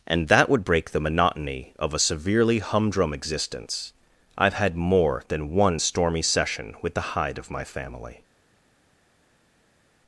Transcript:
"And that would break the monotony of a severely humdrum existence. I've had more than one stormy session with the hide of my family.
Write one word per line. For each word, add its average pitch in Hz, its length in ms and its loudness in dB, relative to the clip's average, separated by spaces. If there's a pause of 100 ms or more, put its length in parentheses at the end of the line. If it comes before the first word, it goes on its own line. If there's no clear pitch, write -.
"And 82 220 0
that 117 200 6
would 123 140 2
break 82 300 0
the 82 60 0
monotony 76 760 0
of 76 160 -2
a 73 60 -4
severely 107 580 2
humdrum 98 560 0
existence. - 800 -8 (420)
I've 95 200 2
had 95 200 0
more 85 520 2
than 76 240 -4
one 90 280 4
stormy 82 440 0
session - 600 -2
with 87 120 -4
the - 240 -6
hide 71 200 -4
of 64 140 -14
my 69 140 -8
family. 64 520 -12 (1900)